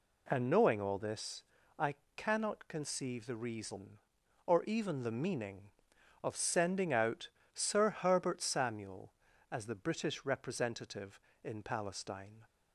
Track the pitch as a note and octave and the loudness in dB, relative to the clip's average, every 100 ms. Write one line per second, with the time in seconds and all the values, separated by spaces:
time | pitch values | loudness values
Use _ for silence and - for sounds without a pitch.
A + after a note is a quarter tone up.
0 | _ _ - C3+ B2 F#3 G#3+ G#2+ G2 G2 | _ _ 0 2 4 6 6 6 0 0
1 | G#2+ G#2+ - - _ _ _ - D3+ - | -2 -4 -6 -10 _ _ _ -2 -2 -2
2 | _ - - G#3+ G#3+ - - D#3+ C#3+ - | _ -6 0 0 0 -4 -6 -6 -4 -4
3 | C3+ B2 G#2+ A2+ A#2+ A2+ G#2 F#2+ G2+ G#2 | -4 -6 -6 -4 -4 -4 -6 -8 -10 -18
4 | _ _ _ _ - E3+ - A3 G3+ C#3+ | _ _ _ _ 4 4 6 -2 0 0
5 | A#2+ A2+ F3 D#3+ G2+ G2 G2+ _ _ _ | 0 0 0 -2 -4 -8 -16 _ _ _
6 | - - C3+ - - F#3 E3+ F#3+ F3+ A#2+ | -20 -6 -6 -2 0 4 2 2 2 4
7 | A2+ - - _ _ - - G#3 G#3+ - | 4 0 -10 _ _ -4 0 4 4 4
8 | F3+ F#3 F3+ - - D#3 B2 G#2+ G2 F#2+ | 4 4 2 -2 -2 0 0 -2 -10 -12
9 | G#2+ _ _ _ _ C#3+ G#2 G#2 E3 - | -16 _ _ _ _ -8 -6 -4 -4 -2
10 | D#3 - C3+ C3 - - A#2+ A#2 A#2 - | -2 -4 -2 -2 -2 -2 -2 -2 -10 -10
11 | G2 - _ _ C3 G#2+ - A#2 G2+ G2 | -10 -14 _ _ -8 -8 -4 -4 -4 -8
12 | - F#2+ G2 A2 A2 _ _ | -8 -10 -12 -20 -20 _ _